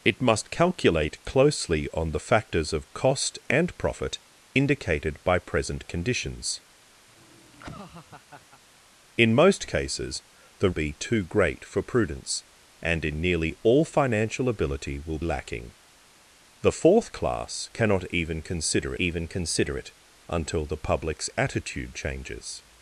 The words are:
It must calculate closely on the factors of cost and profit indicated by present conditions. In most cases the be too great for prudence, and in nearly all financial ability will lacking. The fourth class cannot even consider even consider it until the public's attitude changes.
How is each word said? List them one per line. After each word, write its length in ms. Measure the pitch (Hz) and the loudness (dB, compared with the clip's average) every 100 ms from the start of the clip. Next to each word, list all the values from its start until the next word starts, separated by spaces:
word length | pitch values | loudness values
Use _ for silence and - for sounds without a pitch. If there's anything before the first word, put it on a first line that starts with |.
It 180 | - - | 2 2
must 280 | 123 110 - | 2 2 0
calculate 720 | - 175 - 113 82 78 - | 2 2 4 4 4 0 -4
closely 640 | - 135 143 - - 78 71 | 0 4 4 4 -2 0 0
on 180 | - 82 | -2 -2
the 80 | 76 | -4
factors 540 | - 113 - 87 76 | 2 2 4 -2 0
of 180 | 78 - | -4 -6
cost 440 | - 131 135 - - - | 0 0 0 -4 -8 0
and 280 | 139 175 - | 2 2 -2
profit 400 | 73 - 67 - _ _ _ | -4 -2 -6 -6 _ _ _
indicated 680 | 131 139 143 - 76 78 73 | 2 2 0 0 0 0 -2
by 140 | - 90 | 2 2
present 500 | - 85 - 71 - | 2 -2 -2 -8 -6
conditions. 760 | 87 95 123 69 62 - - _ _ _ _ _ - - - - - - 160 185 170 - 147 _ 143 _ - _ _ _ _ _ - | -6 -4 -4 -6 -8 -8 -8 _ _ _ _ _ -20 -20 -20 -20 -20 -16 -16 -16 -20 -20 -20 _ -20 _ -20 _ _ _ _ _ 4
In 160 | 113 | 6
most 320 | 117 185 - - | 8 6 4 -2
cases 560 | 80 67 - 60 - _ _ - _ | -2 -2 -6 -8 -10 _ _ -20 _
the 100 | 98 | 0
be 240 | 85 76 | 0 -4
too 320 | 71 - 117 | -6 -2 -2
great 400 | 85 104 87 64 | 0 2 2 0
for 180 | - 202 | -6 -6
prudence, 600 | - 127 90 69 - - _ _ _ _ | 0 0 0 -4 -8 -8 _ _ _ _
and 220 | 82 82 | -2 -2
in 180 | 78 76 | -2 0
nearly 380 | 90 85 80 - | 0 2 0 2
all 200 | 113 135 | 4 4
financial 680 | 165 - 135 107 110 - 127 | 4 0 2 0 -2 -2 -2
ability 500 | 107 78 69 - 69 | 0 -2 -2 -6 -8
will 200 | 78 78 | -6 -4
lacking. 520 | 82 69 - 57 57 - _ _ _ _ _ _ _ _ | -4 -4 -6 -12 -12 -20 _ _ _ _ _ _ _ _
The 100 | 98 | 2
fourth 420 | - 156 220 - | 6 6 6 2
class 560 | - 71 60 60 - - | -6 -4 -4 -6 -10 -12
cannot 320 | - 110 95 87 | 0 2 2 0
even 300 | 90 80 80 | -2 -2 -4
consider 520 | - 87 - 104 69 65 | -4 -4 0 -2 -2 -2
even 280 | 90 85 82 | -2 -2 -6
consider 500 | 98 82 - - 67 | -6 -4 -2 -2 -4
it 180 | - - _ - - | -10 -20 _ -20 -6
until 360 | 85 78 85 73 | -4 -2 -4 -4
the 120 | - | -6
public's 520 | - 82 80 78 - - | -2 -2 -2 -6 -6 -4
attitude 600 | 135 110 - 76 62 - | -2 -4 -8 -10 -10 -8
changes. 680 | 78 67 65 57 - - _ - | -8 -8 -10 -12 -12 -16 _ -20